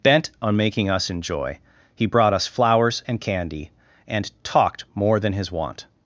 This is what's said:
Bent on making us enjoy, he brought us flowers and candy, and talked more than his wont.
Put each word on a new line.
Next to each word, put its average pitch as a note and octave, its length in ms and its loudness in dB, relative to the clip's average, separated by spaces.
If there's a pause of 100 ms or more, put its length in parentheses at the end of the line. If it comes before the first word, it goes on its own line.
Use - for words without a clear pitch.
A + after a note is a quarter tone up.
Bent D3+ 280 4 (100)
on G#2 160 0
making G#2+ 320 0
us F#2+ 220 -2
enjoy, D#2+ 480 -6 (340)
he A2+ 140 -2
brought G#2+ 260 4
us F#2+ 140 -2
flowers A#2 580 2
and A#2 160 -6
candy, D#2+ 480 -6 (380)
and G#2 240 -4 (120)
talked - 420 0 (100)
more G#2 240 2
than G2+ 140 0
his F#2+ 180 -4
wont. D#2+ 340 -6 (200)